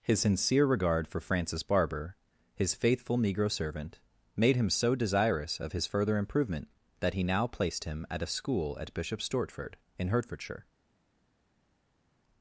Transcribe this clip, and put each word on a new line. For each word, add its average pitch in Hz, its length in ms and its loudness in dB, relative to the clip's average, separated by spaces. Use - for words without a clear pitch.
His 110 180 2
sincere 127 440 4
regard 87 420 2
for - 140 -4
Francis 85 400 -2
Barber, 80 540 0
his 92 180 0
faithful 123 460 0
negro 104 320 2
servant, 78 480 -6
made 120 200 4
him 117 140 2
so 120 260 0
desirous 98 640 0
of - 140 -6
his 107 120 -2
further 104 320 0
improvement, 101 520 -2
that 87 120 0
he 92 100 0
now 95 220 2
placed - 380 -4
him 78 260 -6
at 80 140 -4
a 82 40 -4
school 78 520 -2
at 73 160 -8
Bishop 104 240 -4
Stortford, - 560 -4
in 90 80 0
Hertfordshire. - 580 -4